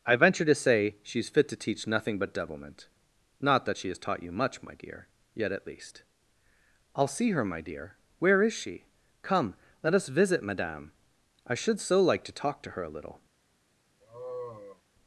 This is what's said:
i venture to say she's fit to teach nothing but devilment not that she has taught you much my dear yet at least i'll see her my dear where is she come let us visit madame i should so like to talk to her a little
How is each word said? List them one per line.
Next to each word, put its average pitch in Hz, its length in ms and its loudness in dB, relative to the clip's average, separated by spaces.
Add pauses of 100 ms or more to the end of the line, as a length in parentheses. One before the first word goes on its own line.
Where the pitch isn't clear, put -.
i 120 100 6
venture 170 300 4
to 151 100 6
say 107 480 4
she's - 260 -4
fit 147 200 4
to - 60 -6
teach - 320 -4
nothing 110 300 0
but 95 160 -2
devilment 78 540 -8 (540)
not 135 240 2
that 101 120 -2
she - 100 -8
has 90 100 -4
taught 98 260 -6
you 85 80 -10
much 117 300 -4
my 73 140 -16
dear - 320 -16 (260)
yet 101 180 -2
at - 140 -6
least - 380 -16 (920)
i'll 139 120 4
see 226 240 0
her 143 140 0
my 85 160 -4
dear 80 340 -12 (240)
where 190 240 6
is 220 100 2
she - 320 -10 (360)
come 147 340 0 (260)
let 160 140 2
us 190 140 2
visit 180 340 2
madame 82 480 -6 (560)
i 123 80 0
should 220 240 0
so 185 220 2
like 127 240 4
to - 60 -10
talk - 320 -4
to - 80 -10
her 92 120 -8
a 80 80 -8
little - 300 -12 (1900)